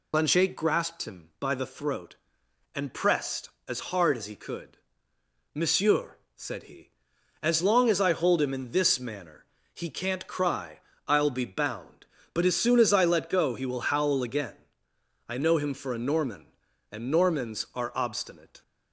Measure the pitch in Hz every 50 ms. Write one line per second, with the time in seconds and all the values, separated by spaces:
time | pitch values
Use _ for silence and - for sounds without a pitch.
0 | _ _ - 151 160 143 - 180 190 180 139 - 156 156 151 170 165 - - -
1 | - 120 98 90 80 80 _ _ 147 135 135 127 127 - - - 143 147 131 98
2 | 87 - - _ _ _ _ _ _ _ _ _ _ _ _ 143 143 135 - -
3 | - 202 165 - - - - - - - _ _ _ - 127 - - - 180 185
4 | 175 160 135 117 104 110 104 - - - 127 98 78 - _ _ _ _ _ _
5 | _ _ _ _ _ _ _ _ _ _ _ 147 165 151 - - 196 214 190 131
6 | 95 - - _ _ _ _ - - - 117 98 - - - 82 80 _ _ _
7 | _ _ _ _ _ _ _ _ - 160 165 160 170 196 220 247 254 233 196 165
8 | 196 185 165 - 160 180 175 160 147 135 135 131 131 117 123 185 180 - - -
9 | 127 120 107 98 90 80 76 73 _ _ _ _ _ _ _ - 170 156 - -
10 | 185 190 190 185 - - - - 185 175 135 104 87 80 78 - _ _ _ _
11 | _ - 147 147 147 147 123 131 123 104 - - 147 139 117 95 76 69 - _
12 | - _ _ _ - _ _ 170 175 185 180 - - 233 247 240 226 - 208 190
13 | 185 170 175 165 - - 185 185 160 135 117 107 131 127 123 120 117 - 143 147
14 | 151 147 143 135 123 117 117 147 135 104 - - _ _ _ _ _ _ _ _
15 | _ _ _ _ _ - 120 127 147 165 165 151 147 147 135 - - 135 120 113
16 | 120 131 151 160 151 123 101 80 69 _ _ _ _ _ _ _ _ _ - 110
17 | 117 127 147 165 185 180 165 143 123 113 110 - - _ _ 127 123 127 - 131
18 | 127 117 107 - - - 95 78 78 - _ - _ _ _ _ _ _